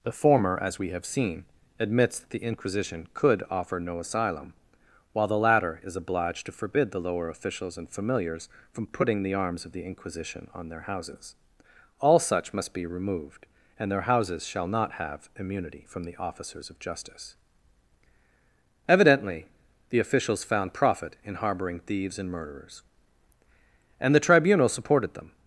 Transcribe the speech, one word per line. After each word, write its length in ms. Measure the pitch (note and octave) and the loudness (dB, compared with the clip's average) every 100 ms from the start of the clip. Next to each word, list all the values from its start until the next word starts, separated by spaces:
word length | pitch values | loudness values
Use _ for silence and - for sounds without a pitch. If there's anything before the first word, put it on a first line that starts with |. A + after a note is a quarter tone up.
The 80 | - | -6
former, 460 | - D3+ C#3 F#2+ F#2 | 2 6 6 4 0
as 180 | F#2+ - | -2 -4
we 120 | F#2 | -6
have 140 | F2+ | -6
seen, 400 | - - A2+ E2 - _ _ _ | -4 -2 -2 -4 -14 _ _ _
admits 420 | A2 A#2 A#2+ - | 0 2 2 0
that 100 | - | -10
the 160 | A2+ A#2 | -8 -6
Inquisition 640 | A2 G2 G2 F#2+ E2+ E2+ | -6 -4 -4 -4 -8 -12
could 300 | - D3 G#2 - | 0 2 2 0
offer 300 | F#2+ F2 F2+ | -4 -4 -6
no 200 | F2 E2+ | -6 -8
asylum, 540 | E2+ A2+ A2 D#2 D2 - _ _ _ _ _ | -4 -2 -2 -4 -12 -20 _ _ _ _ _
while 160 | A2 G#2 | -2 0
the 100 | G#2+ | 2
latter 440 | A2 A2+ F2 D#2+ | 6 4 4 -6
is 120 | F#2+ F2 | -10 -8
obliged 500 | E2 F2+ E2+ E2+ - | -4 -2 -2 -6 -12
to 80 | |
forbid 380 | - G#2 C#3+ A#2 | -10 -4 -2 -2
the 100 | G2 | -4
lower 260 | F2 F2 E2 | -4 -4 -6
officials 480 | D#2+ G2 - F#2 E2+ | -8 -10 -8 -10 -10
and 140 | D#2+ | -12
familiars 580 | - G#2+ B2+ E2+ E2 - - _ | -8 -2 -2 -2 -8 -14 -20 _
from 140 | - G#2+ | -10 -10
putting 380 | - F3 G#2 | -2 0 0
the 100 | F#2+ | -2
arms 320 | G2 F#2 E2+ E2+ | -2 -4 -6 -10
of 80 | |
the 100 | F2+ | -12
Inquisition 640 | F2 F2+ F2 E2 D#2+ - - | -12 -12 -12 -10 -10 -12 -16
on 160 | F2+ E2 | -14 -12
their 120 | E2 | -12
houses; 540 | E2 G2 E2 - - _ _ _ _ _ _ _ | -8 -8 -10 -16 -20 _ _ _ _ _ _ _
all 180 | C#3+ E3 | 6 6
such 360 | - F2+ - | 6 0 0
must 180 | G2+ - | -8 -6
be 140 | F#2 F2 | -6 -6
removed 600 | F2 G2 F2+ C#2+ - - _ _ _ | -4 -4 -4 -6 -18 -20 _ _ _
and 140 | G#2 | -2
their 160 | G2 G2 | -2 2
houses 380 | B2 F#2 E2 - | 2 0 -6 -6
shall 220 | G2 F2 | -6 -2
not 260 | A2+ G#2+ | -2 -2
have 360 | - D#2 D2 - - | -4 -8 -10 -16 -10
immunity 480 | F#2+ G2 E2 D2 - | -8 -6 -8 -14 -14
from 160 | F#2 | -12
the 120 | E2+ F2 | -12 -8
officers 520 | F2+ - E2 - - | -10 -10 -16 -14 -16
of 80 | E2+ | -12
justice, 560 | - E2 - - - _ _ _ _ _ _ _ _ _ _ _ _ _ _ _ - | -10 -10 -14 -18 -20 _ _ _ _ _ _ _ _ _ _ _ _ _ _ _ 4
evidently 600 | F#3 F3 C3+ G#2 E2 - _ _ _ _ | 8 10 8 2 -8 -12 _ _ _ _
the 80 | A#2+ | 0
officials 460 | G#2+ C3+ - G#2 | 2 0 2 -2
found 300 | - G#2+ F#2 | 0 -2 -2
profit 420 | - C3 F2+ E2 - | 2 2 2 -6 -12
in 100 | - | -12
harboring 460 | F#2+ G#2+ F#2 F#2 F2 | -4 -4 -2 -4 -6
thieves 400 | - G2+ F#2+ F#2 | -6 -4 -4 -6
and 100 | F#2+ | -8
murderers 540 | F2 D2+ C#2 D2+ - _ _ _ _ _ _ _ _ _ _ _ _ | -8 -10 -14 -18 -20 _ _ _ _ _ _ _ _ _ _ _ _
and 140 | C3 | 4
the 60 | D3 | 4
tribunal 480 | - E3+ E3 G3+ B2 | 8 6 8 6 4
supported 480 | - - D3 G#2 - | 2 2 2 2 -10
them. 160 | D#2 _ | -18 _